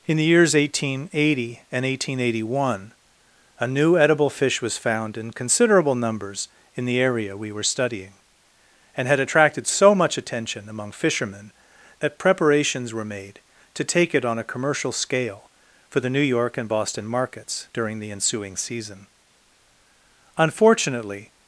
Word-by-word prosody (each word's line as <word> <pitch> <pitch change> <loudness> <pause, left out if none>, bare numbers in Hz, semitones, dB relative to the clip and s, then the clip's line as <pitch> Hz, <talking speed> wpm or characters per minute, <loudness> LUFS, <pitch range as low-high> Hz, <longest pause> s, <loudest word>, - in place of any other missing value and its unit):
In 160 -2 0
the 155 - +2
years 170 -1 +6
eighteen 145 +1 0
eighty 145 -6 0
and 125 0 -2
eighteen 130 0 -3
eighty 120 +3 -1
one 105 -1 -6 0.7
a 120 - -1
new 150 +7 +3
edible 150 -2 +4
fish 135 -3 0
was 115 -4 -3
found 110 -2 -3
in 115 0 -9
considerable 165 - +4
numbers 110 -5 -5 0.3
in 125 - -6
the 125 0 0
area 115 -6 -1
we 105 0 -9
were 105 0 -9
studying, 105 -3 -2 0.8
and 130 - -2
had 145 0 +4
attracted 150 +3 +3
so 200 +1 +7
much 170 -6 +1
attention 115 -2 -7
among 105 -1 -12
fishermen 105 -10 -3 0.5
that 150 -1 -3
preparations 145 -10 +2
were 110 -1 -6
made 100 -1 -13 0.3
to - - -4
take 175 -2 +2
it 140 - +2
on 115 -1 -2
a - - -5
commercial 130 +1 -4
scale 125 -3 -3 0.4
for - - 0
the 125 -1 -4
New 135 +3 +1
York 120 -4 0
and 110 - -5
Boston 110 -1 -3
markets 125 +2 -5
during 110 -1 -5
the 105 0 -10
ensuing 100 0 -2
season. 105 -2 -7 1.3
Unfortunately 140 - +2
125 Hz, 155 wpm, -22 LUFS, 110-145 Hz, 1.3 s, so